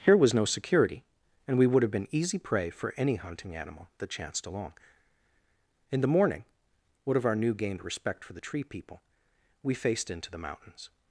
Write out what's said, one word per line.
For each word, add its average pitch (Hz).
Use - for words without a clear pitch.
Here 202
was 127
no 110
security, -
and 131
we 127
would 123
have 110
been 101
easy 170
prey 90
for -
any 131
hunting 87
animal 80
that 98
chanced -
along. 90
In 135
the 131
morning, 175
what 135
of 123
our 113
new 113
gained 101
respect -
for -
the 85
Tree 147
People, -
we 131
faced -
into 85
the 85
mountains. -